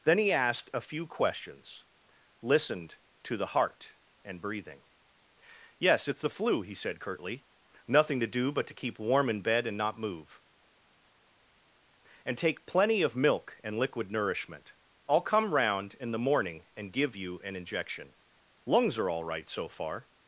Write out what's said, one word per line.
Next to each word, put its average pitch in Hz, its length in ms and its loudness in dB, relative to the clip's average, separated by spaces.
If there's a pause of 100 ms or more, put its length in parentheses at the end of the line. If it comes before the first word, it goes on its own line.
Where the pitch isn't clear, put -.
Then 165 140 6
he 208 140 2
asked 127 420 2
a 123 80 -2
few 160 240 -8
questions: 85 760 -2 (580)
listened 117 540 0 (280)
to 120 140 -4
the 95 140 -2
heart - 420 -2 (320)
and 92 160 -10
breathing. 95 400 -10 (960)
"Yes, 165 300 4
it's 139 140 -4
the 151 80 0
flu," 190 340 0
he 98 100 -10
said 90 260 -4
curtly. 95 460 -8 (420)
"Nothing 139 320 4
to 117 60 2
do 123 260 0
but 143 140 -2
to - 140 -14
keep 120 180 -6
warm 127 320 2
in 107 140 -2
bed 113 240 2
and 104 100 -4
not 107 220 -2
move, 90 420 -8 (1800)
and 123 120 -2
take - 280 0
plenty 208 360 4
of 139 140 2
milk 131 460 2
and 107 160 -4
liquid 117 340 0
nourishment. 95 640 -2 (340)
I'll 156 140 4
come 214 320 2
round 104 460 2
in 120 100 -6
the 113 160 -2
morning 104 400 0 (100)
and 101 160 -8
give 123 240 0
you 92 260 -8
an 98 140 -8
injection. 87 600 -8 (500)
Lungs 170 320 2
are 98 140 2
all 82 120 -2
right 82 240 -4
so 85 220 -6
far." 85 400 -8 (180)